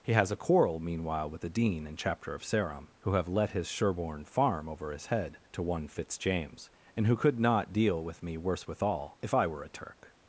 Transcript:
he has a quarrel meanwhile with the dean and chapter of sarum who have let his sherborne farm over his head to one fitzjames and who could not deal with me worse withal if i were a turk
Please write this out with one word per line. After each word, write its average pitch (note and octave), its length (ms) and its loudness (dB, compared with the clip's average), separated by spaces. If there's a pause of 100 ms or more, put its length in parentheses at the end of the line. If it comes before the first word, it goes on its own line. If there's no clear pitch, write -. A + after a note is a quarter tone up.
he A#2 100 0
has G#2 180 6
a G#2 40 0
quarrel A#2 440 4
meanwhile D#2+ 500 -2
with D#2 140 -8
the F2 80 -4
dean F2 380 2
and D#2 120 -10
chapter - 360 -4
of D2 100 -10
sarum D#2+ 560 -2
who G2 140 0
have F2 140 2
let G2+ 220 2
his - 180 -2
sherborne E2+ 560 -2
farm F#2+ 440 0
over D#2 240 -8
his C#2+ 140 -10
head G2+ 320 -2 (140)
to F#2 100 -4
one E2 260 -2
fitzjames - 800 -4 (240)
and A2 120 2
who A#2 100 4
could B2+ 240 2
not A2 340 2
deal G2 300 2
with E2 180 -8
me E2 160 -6
worse F2 320 -2
withal E2 540 -2
if - 120 -2
i A#2 140 4
were D2 160 -4
a - 60 -12
turk - 460 -16 (140)